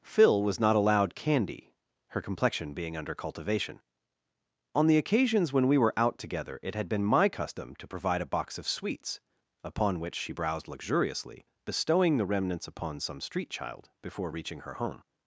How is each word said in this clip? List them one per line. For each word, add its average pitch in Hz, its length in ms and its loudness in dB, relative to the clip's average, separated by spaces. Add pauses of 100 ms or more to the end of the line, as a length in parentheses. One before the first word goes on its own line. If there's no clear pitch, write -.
Phil 135 400 6
was 101 160 0
not 110 160 6
allowed 104 400 4
candy, 117 580 -2 (360)
her 98 120 -2
complexion 90 520 -2
being 82 240 -6
under 78 180 -6
cultivation. 82 640 -4 (960)
On 156 140 4
the 156 100 6
occasions 202 560 2
when 131 140 4
we 143 100 6
were 120 200 4
out 117 200 2
together 71 460 -6
it 95 120 -6
had 101 140 -4
been 101 140 0
my 139 260 4
custom 69 460 -8
to - 120 -14
provide 90 340 -2
a 82 100 -6
box 82 260 -4
of 85 100 -8
sweets, - 520 -6 (440)
upon 92 360 0
which 82 160 -6
she - 180 -8
browsed 80 360 -4
luxuriously, 73 760 -4 (200)
bestowing 160 520 2
the 110 80 2
remnants 92 420 -2
upon 76 320 -8
some 69 220 -8
street - 280 -6
child - 400 -10 (120)
before 87 300 -6
reaching 78 300 -8
her 67 140 -12
home. 98 280 -4 (240)